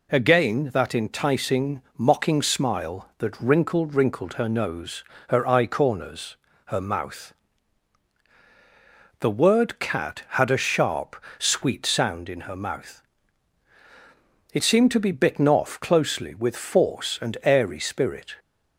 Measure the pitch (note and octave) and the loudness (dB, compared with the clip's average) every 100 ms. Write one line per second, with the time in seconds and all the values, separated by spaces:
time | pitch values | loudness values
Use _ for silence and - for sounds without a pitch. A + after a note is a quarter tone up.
0 | _ C#3+ A2+ E3+ C3+ A2+ D3 C3 A#2+ B2 | _ 2 6 6 6 0 0 0 0 0
1 | G#2+ - D3 C3 - C3 C#3 C#3 _ - | -2 -2 0 0 0 0 -2 -6 _ 0
2 | A#2+ C#3+ - D3+ - - C3+ F#2 D#2+ F#2 | 2 2 2 0 0 -2 -2 -2 -6 -10
3 | - _ A2 - A#2+ D#3 D#3 E3+ D#3+ C#3 | -14 _ -8 -4 2 2 2 -2 0 0
4 | C3+ - F2+ - A2+ A2+ G2+ E2+ E2 - | 0 -2 -10 -6 -2 -2 -2 -6 -12 -14
5 | - - - A#2+ B2+ B2+ A#2+ - C#3 G2 | -16 -20 0 0 4 2 2 2 0 0
6 | D2 - - - _ _ - F#2+ F#2+ G2 | -8 -14 -16 -18 _ _ -8 -6 -4 -6
7 | D2 - - _ _ _ _ _ _ _ | -6 -12 -20 _ _ _ _ _ _ _
8 | _ _ _ _ _ _ _ _ _ _ | _ _ _ _ _ _ _ _ _ _
9 | _ _ A#2+ G#2 F3 A3 A#3 - - - | _ _ -4 4 4 4 0 -4 -6 -4
10 | D2+ - - - B2 C3 - - B2 D2+ | -6 -10 -6 0 2 2 0 0 0 -2
11 | C#2+ - - - - - C3+ B2 - - | -8 -16 -20 -6 -4 -2 -2 -4 -4 -2
12 | A#2+ F2 F2 F2 E2+ F#2+ G2 D#2 - - | -2 -4 -10 -12 -12 -8 -8 -8 -12 -20
13 | _ _ _ _ _ _ _ _ _ - | _ _ _ _ _ _ _ _ _ -20
14 | - _ _ _ _ D3 - A3+ B3 A#3+ | -20 _ _ _ _ -2 2 4 4 4
15 | G3+ E3 E3 - D3 C3+ - - - E3+ | 0 2 0 4 4 4 2 -10 2 2
16 | C#3 - D#2 D#2 A#2+ - - F#3+ A#2 - | 2 -6 -10 -4 -4 -4 0 2 2 0
17 | - - A#2 G#2 D3 C#3 G2+ D#2+ - - | -8 -6 -6 -2 2 4 2 -6 -8 -2
18 | B2 C2+ - - _ _ _ | -4 -4 -16 -20 _ _ _